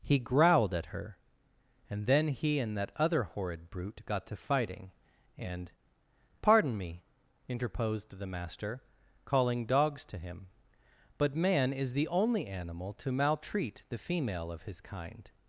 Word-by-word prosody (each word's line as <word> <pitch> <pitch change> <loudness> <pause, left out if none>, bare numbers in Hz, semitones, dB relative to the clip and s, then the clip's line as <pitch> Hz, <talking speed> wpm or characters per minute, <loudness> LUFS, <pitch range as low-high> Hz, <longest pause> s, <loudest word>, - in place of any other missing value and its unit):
"He 145 - +5
growled 135 - +6
at 85 -1 -2
her, - - -9 0.7
and 105 0 -5
then 150 +4 +6
he 150 +3 +1
and 115 -6 -1
that 100 -1 -2
other 160 +1 +3
horrid 85 -4 -6
brute 95 +5 -8
got 100 -2 -3
to 105 - -6
fighting, 100 -7 -2 0.5
and" 90 -1 -7 0.7
"Pardon 185 - +7
me," 85 -2 -8 0.5
interposed 115 -3 -3
the 100 +1 -8
Master, 95 +7 -6 0.4
calling 125 -3 +2
dogs 145 +3 +3
to - - -8
him, 90 +2 -11 0.7
"but 145 0 +2
Man 160 -7 +3
is 135 -2 -2
the 145 +4 +1
only 210 - +2
animal 90 +1 -7
to 135 +5 -5
maltreat 150 - 0
the 120 - -5
female 100 - -2
of 85 -1 -8
his - - -6
kind. - - -11
120 Hz, 145 wpm, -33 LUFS, 95-145 Hz, 0.7 s, Pardon